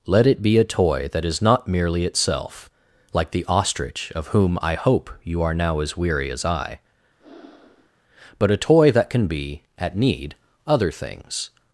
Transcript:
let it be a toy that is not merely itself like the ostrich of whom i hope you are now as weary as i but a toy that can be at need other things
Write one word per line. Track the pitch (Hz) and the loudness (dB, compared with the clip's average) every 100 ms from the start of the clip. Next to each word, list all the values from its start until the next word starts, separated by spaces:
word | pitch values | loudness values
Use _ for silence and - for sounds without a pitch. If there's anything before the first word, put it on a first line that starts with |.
| - | 2
let | 98 | 4
it | 123 131 | 4 2
be | 107 110 | 4 4
a | |
toy | 107 - 87 67 69 | 2 2 2 0 -4
that | 85 | -4
is | 82 80 | -4 0
not | 107 127 - | 2 2 0
merely | 90 87 85 | -2 0 0
itself | 87 - - 71 - - - _ _ _ _ | -2 -2 -2 -4 -6 -16 -20 _ _ _ _
like | - 82 | -4 -2
the | 90 | -4
ostrich | 85 90 98 - - - - | 0 0 0 -4 -8 -8 -8
of | - - | -8 0
whom | 107 92 87 | 2 2 0
i | 82 | -2
hope | 80 135 117 - - | 0 2 2 -2 -14
you | - 85 | -6 -2
are | 82 | 0
now | 82 85 78 | 0 0 -2
as | 76 | -4
weary | - 87 73 67 | -4 -2 -2 -4
as | 65 | -4
i | 87 82 - - _ _ _ _ - - - - _ _ _ _ _ _ - _ | -4 -4 -6 -12 _ _ _ _ -20 -20 -20 -20 _ _ _ _ _ _ -20 _
but | 101 | 0
a | 104 | 0
toy | - 160 151 | 4 6 6
that | 113 - | 4 0
can | 123 95 | 0 0
be | 78 71 71 _ - | -4 -8 -12 _ -8
at | 87 92 | -6 0
need | 127 80 71 - _ _ - | 0 -2 -8 -14 _ _ -2
other | 147 90 | 0 0
things | - 57 - - - - _ _ | -4 -12 -12 -12 -12 -12 _ _